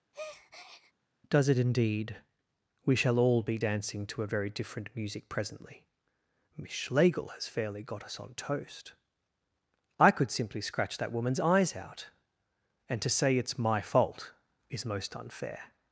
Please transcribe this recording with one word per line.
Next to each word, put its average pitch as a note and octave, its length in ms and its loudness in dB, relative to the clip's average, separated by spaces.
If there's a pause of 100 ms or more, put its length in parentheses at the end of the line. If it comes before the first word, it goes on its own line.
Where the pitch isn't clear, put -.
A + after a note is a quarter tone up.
(1300)
"Does C#3 200 4
it B2+ 100 6
indeed? A2+ 580 2 (680)
We C3 120 4
shall A#2+ 220 2
all A#2+ 240 6
be A2+ 160 -2
dancing G#2 520 -2
to - 140 -6
a G#2 60 -4
very G#2 200 -2
different - 480 -8
music G#2+ 320 -8
presently. - 580 -8 (720)
Miss - 160 -12
Schlegel - 580 2
has - 160 -10
fairly G#2+ 360 -4
got G#2+ 220 -8
us - 160 -12
on G#2+ 160 -14
toast." - 580 -8 (1040)
"I F3 140 10
could C#3+ 180 0
simply A2 320 -4
scratch - 340 -4
that A2 160 -6
woman's A#2+ 280 -2
eyes F3+ 360 4
out, - 360 -14 (800)
and A#2 140 -2
to B2 80 0
say C3+ 260 4
it's A#2+ 220 -2
my A2 240 2
fault - 500 2 (380)
is A#2+ 160 -6
most G2+ 300 -6
unfair." - 560 -10 (200)